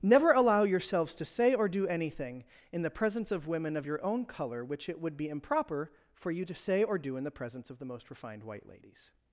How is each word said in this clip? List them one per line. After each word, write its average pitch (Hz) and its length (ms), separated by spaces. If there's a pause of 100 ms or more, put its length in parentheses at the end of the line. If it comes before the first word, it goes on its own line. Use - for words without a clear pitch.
Never 269 300
allow 240 320
yourselves 185 520
to 160 100
say 247 280
or 214 160
do 190 180
anything 147 560 (280)
in 170 100
the 165 80
presence 214 420
of 160 160
women 160 300
of 143 100
your 147 180
own 233 220
color 120 380
which 139 260
it 160 100
would 165 180
be 151 100
improper 151 640 (220)
for - 180
you 180 140
to 175 100
say 196 280
or 208 140
do 135 200
in 131 80
the 147 60
presence 123 380
of 123 100
the 135 60
most 123 240
refined 110 340
white 107 240
ladies. - 440 (220)